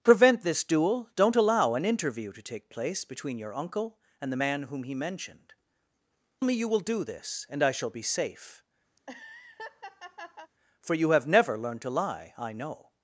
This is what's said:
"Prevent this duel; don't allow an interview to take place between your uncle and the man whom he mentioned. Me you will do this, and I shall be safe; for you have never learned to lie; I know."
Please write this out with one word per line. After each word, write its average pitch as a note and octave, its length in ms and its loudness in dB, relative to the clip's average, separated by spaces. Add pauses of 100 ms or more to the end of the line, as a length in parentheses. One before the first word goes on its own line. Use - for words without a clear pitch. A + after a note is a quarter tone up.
"Prevent A#3 380 8
this E3+ 220 -2
duel; F#3 520 2
don't A3 200 4
allow G#3+ 400 4
an C#3+ 100 0
interview B2 460 -2
to A2 100 -16
take - 300 -12
place C#3+ 340 -6
between C3 320 -8
your G#2+ 160 -8
uncle F#3+ 460 -6 (200)
and C3+ 140 -4
the C3 100 0
man C#3+ 220 -2
whom C3+ 200 -8
he C3+ 100 -8
mentioned. C#3+ 580 -10 (920)
Me B3+ 100 2
you A#3 140 0
will G#3+ 140 2
do G#3 240 -2
this, - 440 -10
and C#3+ 140 0
I C3+ 80 4
shall B2 180 -4
be A#2 120 -10
safe; - 600 -6 (2250)
for - 140 -4
you D#3+ 160 0
have D3 160 4
never D3+ 320 4
learned A#2 240 -6
to B2+ 80 -6
lie; B2 480 -4
I A#2 140 -8
know." B2 380 -10 (140)